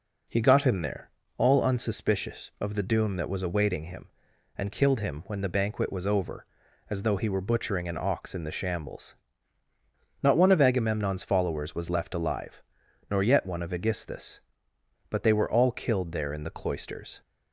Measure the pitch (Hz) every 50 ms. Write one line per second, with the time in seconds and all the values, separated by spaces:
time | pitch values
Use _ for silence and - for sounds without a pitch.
0 | _ _ _ _ _ _ - 117 113 131 131 139 - 131 104 92 82 69 - -
1 | - _ _ _ _ _ _ - 117 127 139 135 - 127 127 120 - 120 107 -
2 | - - 107 - - - - - - - _ _ - 101 101 104 95 95 110 110
3 | 110 104 98 90 78 71 95 92 95 87 90 104 104 104 92 76 78 85 92 -
4 | - - _ _ _ _ _ _ _ _ _ - - 101 - - 135 139 135 113
5 | 107 92 71 73 - - 104 98 98 92 95 98 98 104 - - 117 - - 92
6 | 90 101 104 101 90 87 52 50 - _ _ _ _ _ _ _ _ - 107 98
7 | 98 113 101 95 113 107 95 95 92 107 117 113 - - 101 90 87 85 85 -
8 | - 98 87 - - - - 90 80 78 - - - 92 87 85 76 64 50 -
9 | - - - _ _ _ _ _ _ _ _ _ _ _ _ _ _ _ _ _
10 | _ _ _ _ - 143 113 147 180 190 190 160 143 127 123 123 113 110 110 107
11 | 101 98 95 90 - - 104 95 90 87 80 76 73 78 - 85 82 85 87 87
12 | 85 - - 87 82 78 71 50 50 - - - _ _ _ _ _ _ _ _
13 | _ _ 101 98 98 110 135 - - 95 90 85 87 85 92 85 92 110 110 -
14 | - - - - - - - - _ _ _ _ _ _ _ _ _ _ _ _
15 | _ _ - 104 - 113 107 104 101 - 80 117 127 127 - - - - 110 95
16 | 90 85 80 80 73 71 73 76 76 82 - - - 85 73 - - - - -
17 | - - - - _ _ _ _ _ _